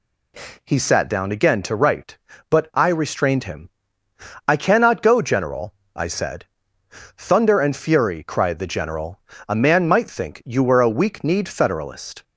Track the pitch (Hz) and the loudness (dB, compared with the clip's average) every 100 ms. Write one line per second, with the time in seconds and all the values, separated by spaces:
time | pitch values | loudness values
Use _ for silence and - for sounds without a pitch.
0 | _ _ _ - - - - 139 - 113 | _ _ _ -20 -20 -20 -2 -2 2 2
1 | 76 101 98 107 165 113 - 107 143 82 | 2 -4 -4 0 2 2 -2 0 0 0
2 | - - _ - _ 156 156 131 165 160 | -10 -20 _ -20 _ 0 2 0 2 0
3 | 147 - 139 135 101 76 85 _ _ _ | -4 -2 0 0 -4 -12 -16 _ _ _
4 | _ _ - - - 147 - 220 233 233 | _ _ -20 -8 -2 0 2 4 4 4
5 | 220 240 151 110 78 67 104 _ _ - | 2 2 2 -2 -2 -8 -10 _ _ -8
6 | 85 - 78 69 - _ _ _ _ - | -8 -4 -8 -8 -18 _ _ _ _ -20
7 | - _ - 196 220 202 143 135 - 156 | -20 _ 2 2 4 2 2 -2 2 2
8 | 110 82 - - 92 82 90 - 80 80 | 2 -4 -6 -2 0 -2 -6 -6 -6 -6
9 | 80 95 _ - - 107 139 175 165 202 | -8 -12 _ -20 -4 0 2 2 2 0
10 | - - 82 - - 120 127 127 120 110 | 0 -8 -10 -10 -6 0 4 4 4 2
11 | 208 - 143 190 180 - 123 82 71 - | -4 -2 -2 -2 -4 -2 -2 -2 -6 -12
12 | - - _ | -18 -18 _